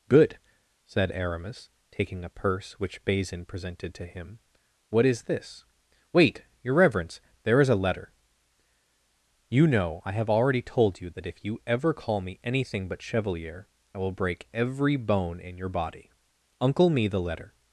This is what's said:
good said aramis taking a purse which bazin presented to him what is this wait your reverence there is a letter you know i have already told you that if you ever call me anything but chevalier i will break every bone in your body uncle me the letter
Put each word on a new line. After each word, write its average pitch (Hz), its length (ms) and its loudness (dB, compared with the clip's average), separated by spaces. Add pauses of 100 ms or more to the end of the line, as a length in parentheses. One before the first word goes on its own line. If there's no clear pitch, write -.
good - 300 6 (440)
said 95 280 -2
aramis 87 580 -8 (220)
taking 95 340 -6
a 82 40 -12
purse - 500 -4
which - 260 -8
bazin 92 400 -2
presented 90 500 -10
to 87 120 -12
him 98 320 -14 (500)
what 214 160 4
is 127 180 2
this - 400 -8 (480)
wait 165 320 4 (200)
your 127 100 -2
reverence 123 480 2 (220)
there 120 180 4
is 135 80 4
a 123 60 6
letter 95 360 -2 (1400)
you 147 180 6
know 92 360 0
i 98 100 -6
have 110 160 -2
already 123 340 2
told 107 360 2
you 90 120 -10
that - 160 -12
if - 180 -14
you 104 220 -6
ever 139 260 0
call 107 300 -4
me 92 240 -10
anything 120 420 -4
but 87 160 -8
chevalier 82 640 -4 (260)
i 98 60 -12
will 95 140 -2
break 90 400 -4
every 135 420 0
bone 95 460 0
in 87 160 -14
your 92 120 -8
body 85 420 -6 (500)
uncle 139 280 4
me 120 200 2
the 95 120 0
letter 87 340 -6 (180)